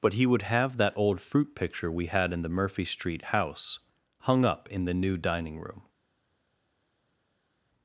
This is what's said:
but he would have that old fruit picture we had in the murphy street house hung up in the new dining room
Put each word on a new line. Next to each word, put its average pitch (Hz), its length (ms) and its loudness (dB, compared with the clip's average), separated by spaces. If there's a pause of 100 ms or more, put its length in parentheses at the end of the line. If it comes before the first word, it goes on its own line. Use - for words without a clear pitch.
but 104 120 4
he 120 120 4
would 123 160 4
have 120 360 0
that 101 200 2
old 101 240 2
fruit - 320 0
picture 85 380 -4
we 87 160 -2
had 90 260 0
in 87 80 -4
the 82 80 -4
murphy 92 360 -2
street - 360 -6
house - 560 -2 (440)
hung 131 240 4
up 92 260 0
in 95 140 -2
the 87 100 0
new 92 200 0
dining 85 440 -4
room - 240 -12 (2000)